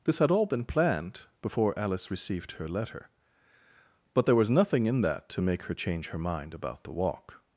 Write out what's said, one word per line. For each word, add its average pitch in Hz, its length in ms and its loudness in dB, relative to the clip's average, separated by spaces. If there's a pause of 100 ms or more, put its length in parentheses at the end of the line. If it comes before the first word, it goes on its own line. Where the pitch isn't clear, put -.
This - 160 0
had 151 120 6
all 202 160 4
been 123 180 -2
planned 101 600 0 (160)
before 110 340 0
Alice 98 320 -4
received 90 440 -6
her 80 140 -8
letter; 98 440 -8 (1040)
but 123 100 4
there 120 160 6
was 110 100 4
nothing 135 360 4
in 123 160 2
that 80 260 0
to - 140 -4
make 90 240 0
her 87 100 -6
change 82 360 -4
her 82 100 -6
mind 82 340 -4
about 65 300 -8
the 71 80 -12
walk. - 520 -4 (120)